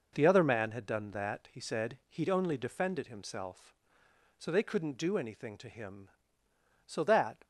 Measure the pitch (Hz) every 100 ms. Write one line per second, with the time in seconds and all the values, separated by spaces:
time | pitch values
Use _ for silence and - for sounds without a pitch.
0 | _ - 151 190 156 113 110 113 104 110
1 | 104 104 101 117 - 131 - 117 117 131
2 | _ - 160 185 180 135 123 - 185 170
3 | 123 110 - 107 92 90 - _ _ _
4 | _ _ _ _ - 165 - 208 156 123
5 | 160 202 117 - 120 104 120 117 101 101
6 | 95 _ _ _ _ _ _ _ _ -
7 | 156 214 113 -